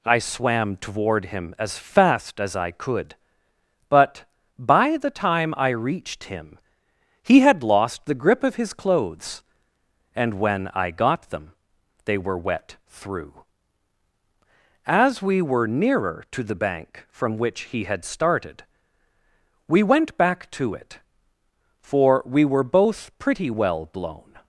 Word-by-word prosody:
I 120 +1 +5
swam 115 -3 -2
toward 105 +1 -2
him 90 -3 -9
as - - -5
fast - - +2
as 100 -3 -4
I 90 -2 -4
could, 85 - -6 0.7
but 140 -1 +5 0.3
by 250 - +4
the 285 -1 -4
time 165 -7 0
I 135 -1 +2
reached 130 +8 -5
him - - -13 0.7
he 270 +3 +9
had 280 +1 +6
lost 110 +4 +1
the 150 - -1
grip 170 - +2
of 265 - 0
his 235 -4 -4
clothes, 185 -2 -3 0.7
and 115 -5 -2
when 100 -2 -1
I 95 -1 -2
got 80 - 0
them 75 +1 -11 0.5
they 105 -2 0
were 95 -1 -5
wet 85 - -6
through. - - -12 1.4
As 240 +4 +4
we 195 -1 +1
were 130 -9 0
nearer 225 - -1
to 125 - -6
the 110 -1 -6
bank 90 -6 -6
from 115 -4 -5
which 120 0 -3
he 115 -4 -6
had 100 -3 -5
started, - - -2 1.0
we 175 +7 +5
went 290 +9 +2
back 180 0 +1
to 125 -8 -4
it, - - -16 0.8
for 135 -1 +3
we 145 +4 +3
were 135 -2 +2
both 190 - +2
pretty 265 - -2
well 110 -8 -2
blown. 80 -1 -12
125 Hz, 140 wpm, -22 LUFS, -, 1.4 s, he